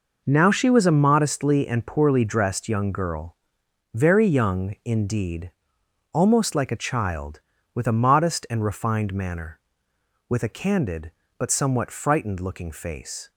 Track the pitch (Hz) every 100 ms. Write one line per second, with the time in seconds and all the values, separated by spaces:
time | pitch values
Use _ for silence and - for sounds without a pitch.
0 | _ _ - 147 185 202 254 247 180 151
1 | 143 151 147 - 143 143 - 117 - -
2 | 147 131 110 113 98 - - 104 101 92
3 | 90 78 82 _ _ _ _ _ _ 113
4 | 156 202 220 139 107 92 95 101 117 113
5 | 101 107 92 82 87 _ _ _ _ _
6 | _ 147 196 233 - 151 127 117 - 123
7 | 98 80 73 78 _ _ _ - 117 110
8 | 127 147 165 - - 113 107 - 117 110
9 | 104 95 92 85 80 - _ _ _ _
10 | _ _ _ 123 113 - 190 202 110 82
11 | 80 _ _ _ 120 - 139 123 - -
12 | 147 151 107 92 92 - 87 - 85 71
13 | - - -